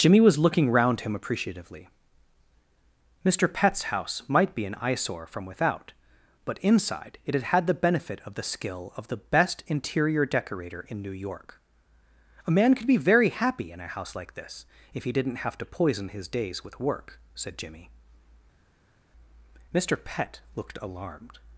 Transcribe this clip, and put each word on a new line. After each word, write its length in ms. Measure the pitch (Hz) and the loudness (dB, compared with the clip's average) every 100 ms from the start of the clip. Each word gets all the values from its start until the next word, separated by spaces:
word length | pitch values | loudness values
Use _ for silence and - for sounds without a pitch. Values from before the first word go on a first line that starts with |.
Jimmy 180 | 160 208 | 8 10
was 200 | 226 147 | 10 8
looking 320 | 170 175 135 | 4 4 4
round 300 | 120 123 117 | 6 4 2
him 140 | 113 | -2
appreciatively. 720 | 101 - 117 - 90 85 80 92 _ _ _ _ _ _ _ _ _ _ _ _ _ | -6 -4 -4 -4 -10 -14 -18 -18 _ _ _ _ _ _ _ _ _ _ _ _ _
Mister 240 | 190 - 175 | 0 2 0
Pett's 460 | - 202 - - | 4 2 2 -4
house 300 | 101 87 - - | -4 -4 -10 2
might 280 | 143 190 | 2 2
be 100 | - | -2
an 80 | 98 - | -6 -4
eyesore 460 | 123 127 - 85 82 | -2 -2 -4 -8 -10
from 180 | 110 | -10
without, 480 | 95 95 160 90 - _ _ _ _ _ | -10 -2 -2 -2 -12 _ _ _ _ _
but 140 | - 143 | -8 -2
inside 560 | 190 220 - 76 - - | 4 4 2 -8 -10 -10
it 120 | - | -4
had 80 | 143 | -4
had 240 | 123 180 170 | 2 0 2
the 80 | |
benefit 440 | 175 175 175 - 98 | 0 2 0 -4 -10
of 80 | - | -10
the 80 | 104 | -10
skill 520 | - - 107 92 90 - | -8 -8 -8 -8 -10 -12
of 120 | 113 | -8
the 80 | 117 | -10
best 460 | _ 151 185 - - | _ 2 2 -2 -6
interior 580 | 151 - 165 151 156 | -6 -2 -2 0 0
decorator 600 | 139 131 - 92 87 87 - | 0 0 -2 -10 -10 -12 -10
in 140 | 104 | -10
New 80 | 98 | -8
York. 500 | 95 98 87 - - _ _ _ _ _ _ _ - - | -8 -8 -10 -14 -20 _ _ _ _ _ _ _ -10 0
"A 40 | |
man 220 | 170 240 | 4 4
could 140 | 262 247 | 4 4
be 100 | 240 | 4
very 320 | 139 233 208 | 6 6 4
happy 420 | - 247 254 87 | 2 -2 -2 -10
in 80 | 85 | -10
a 60 | |
house 320 | 85 - 90 95 | -10 -8 -8 -10
like 200 | 87 - | -10 -14
this, 280 | 78 - - - - | -14 -18 -20 -20 -12
if 100 | 127 | -6
he 80 | 127 | -6
didn't 320 | 123 131 120 | -4 -4 -4
have 140 | 120 - | -8 -6
to 180 | 117 - | -14 0
poison 320 | 165 104 98 | 0 2 -6
his 220 | 104 90 | -10 -6
days 340 | 120 101 87 | -6 -4 -8
with 160 | 101 - | -12 -6
work," 400 | 135 113 - - - | -4 -4 -8 -20 -20
said 240 | - - 85 | -12 -10 -10
Jimmy. 340 | 80 80 - - _ - _ - _ _ _ _ _ _ _ - - - - - - | -14 -14 -20 -20 _ -20 _ -20 _ _ _ _ _ _ _ -20 -20 -20 -20 -20 -2
Mister 240 | 175 - 151 | -2 2 -2
Pett 440 | - - 139 - - | -2 -6 -6 -8 -10
looked 220 | - - - | -10 -8 -8
alarmed. 580 | 101 90 95 - 120 - - | -10 -8 -10 -12 -18 -20 -20